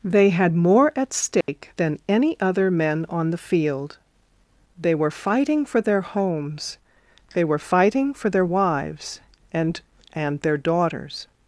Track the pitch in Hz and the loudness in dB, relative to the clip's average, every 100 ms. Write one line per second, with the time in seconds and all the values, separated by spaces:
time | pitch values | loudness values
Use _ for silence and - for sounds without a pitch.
0 | 196 202 202 175 180 170 170 214 302 - | 2 4 4 4 2 4 4 6 4 0
1 | 269 - - 196 151 143 - - 165 151 | -4 -4 -2 -2 -2 -8 -12 -4 -2 -2
2 | - 208 294 - 190 185 190 175 156 156 | 0 0 0 0 -2 0 0 2 0 -2
3 | 160 170 165 170 - 180 151 135 143 - | -4 -2 -2 -4 -2 0 0 -4 -8 -14
4 | _ _ _ _ _ _ _ - 170 160 | _ _ _ _ _ _ _ -4 -2 2
5 | 151 - 196 233 285 302 285 226 214 202 | 0 -2 -2 0 2 0 0 0 2 0
6 | 180 208 196 160 147 151 - - _ _ | -2 -2 -2 -2 -6 -10 -12 -14 _ _
7 | _ _ _ 180 165 147 - 180 196 269 | _ _ _ -2 0 -2 2 4 4 2
8 | 277 277 214 190 180 185 190 147 78 156 | -2 -2 -2 0 0 0 0 -2 -6 -10
9 | - - _ _ _ 165 165 165 _ _ | -14 -16 _ _ _ -4 -2 -4 _ _
10 | _ 160 147 143 165 151 156 170 165 143 | _ -6 -4 -2 -2 -2 0 0 0 -4
11 | 147 - - _ | -12 -16 -18 _